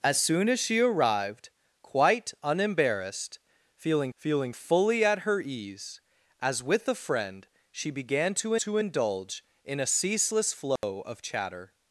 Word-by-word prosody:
As 140 0 +4
soon 170 +9 +4
as 255 -1 +3
she 225 0 +2
arrived, 105 - +1 0.3
quite 225 +1 +3
unembarrassed, 150 - 0 0.4
feeling 145 -5 -1
feeling 140 -5 -2
fully 210 - +3
at 210 -1 +4
her 205 -1 0
ease, 105 -7 -10 0.4
as 130 -1 -1
with 220 - +1
a 260 - +1
friend, 95 - -4 0.2
she 155 - -5
began 140 +7 -1
to 225 +3 +1
to 215 -1 0
indulge 105 - -2 0.2
in 140 0 -4
a - - -1
ceaseless 220 - +3
flow 115 -8 -4
of - - -12
chatter. 90 0 -7
150 Hz, 140 wpm, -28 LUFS, -, 0.4 s, As